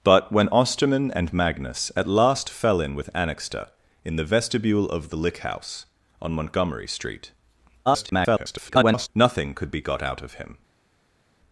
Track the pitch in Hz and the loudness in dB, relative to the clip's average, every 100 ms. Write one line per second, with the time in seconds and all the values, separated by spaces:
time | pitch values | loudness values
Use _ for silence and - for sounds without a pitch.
0 | 101 95 - 104 104 113 127 - 139 135 | 8 6 6 2 4 4 2 0 0 2
1 | 135 - 80 90 85 76 65 - - - | 0 -2 -2 2 0 0 -8 -8 -6 -4
2 | 92 104 123 135 - - 117 92 73 71 | 0 4 4 2 -6 -2 0 2 0 -4
3 | - 87 85 73 - - - _ _ _ | -6 -4 -4 -4 -8 -10 -12 _ _ _
4 | 82 80 78 110 113 120 110 104 98 85 | -6 -4 2 0 2 -2 2 0 0 -4
5 | 73 80 85 - - 50 - - - _ | -6 -2 -4 -4 -8 -8 -12 -16 -18 _
6 | _ _ 85 80 78 92 90 60 50 - | _ _ -6 -6 -4 -2 -2 -4 -10 -10
7 | 60 50 - _ _ _ _ _ 127 143 | -10 -12 -18 _ _ _ _ _ 0 0
8 | - 92 90 110 - - - 131 113 110 | 0 0 2 2 -2 -12 0 4 4 2
9 | - 110 123 - 71 69 76 78 73 69 | 0 4 4 4 -6 -6 -6 -4 -4 -4
10 | 71 64 64 - 78 - _ _ _ _ | -4 -6 -12 -14 -16 -18 _ _ _ _
11 | _ _ _ _ _ | _ _ _ _ _